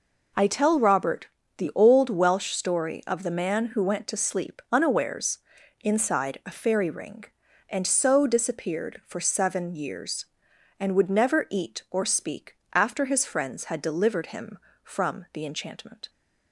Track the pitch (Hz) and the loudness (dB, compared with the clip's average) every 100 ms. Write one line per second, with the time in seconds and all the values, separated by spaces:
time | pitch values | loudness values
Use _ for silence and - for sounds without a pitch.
0 | _ _ _ - 202 - 294 320 220 196 | _ _ _ 0 0 4 4 6 6 4
1 | 180 - - _ _ - 185 - 220 262 | 2 -4 -10 _ _ -8 -4 6 8 8
2 | 254 180 180 190 - - 190 175 160 - | 4 4 4 4 -2 -4 -2 -2 -2 -8
3 | - 175 185 170 180 208 233 226 185 202 | -6 -4 -2 -2 0 -2 -2 -2 0 -2
4 | - 214 - 190 - - _ 254 320 190 | -4 -6 -4 -4 -6 -12 _ 2 4 2
5 | 113 - - - _ - - _ 214 214 | 0 -4 -8 -8 _ -20 -20 _ -2 0
6 | - 151 135 - - - 233 220 175 - | 0 -2 -2 -8 -14 -4 0 0 0 -6
7 | 92 - - _ _ _ _ 190 185 - | -14 -16 -20 _ _ _ _ -6 0 2
8 | 262 269 285 233 - 226 - 160 - - | 4 4 4 2 0 -4 -6 -6 -6 -12
9 | _ 175 - - 190 180 175 170 139 92 | _ -4 -4 0 0 0 -6 -6 -8 -8
10 | - - - _ _ _ _ _ 196 190 | -8 -10 -12 _ _ _ _ _ 0 2
11 | 185 196 254 311 - 202 - - _ 185 | 4 4 4 2 0 -4 -4 -10 _ -4
12 | 214 - 165 143 - _ _ 180 220 - | -2 -2 -4 -10 -14 _ _ 0 2 0
13 | 269 269 - 160 135 - - 160 156 156 | 0 0 0 -4 -4 -8 -8 -6 -4 0
14 | 214 202 160 87 - - _ _ - - | 0 0 -6 -12 -12 -16 _ _ -10 -2
15 | 175 180 175 151 151 151 165 - - - | -2 -4 -12 -10 -8 -8 -10 -14 -20 -20
16 | - _ _ _ _ | -20 _ _ _ _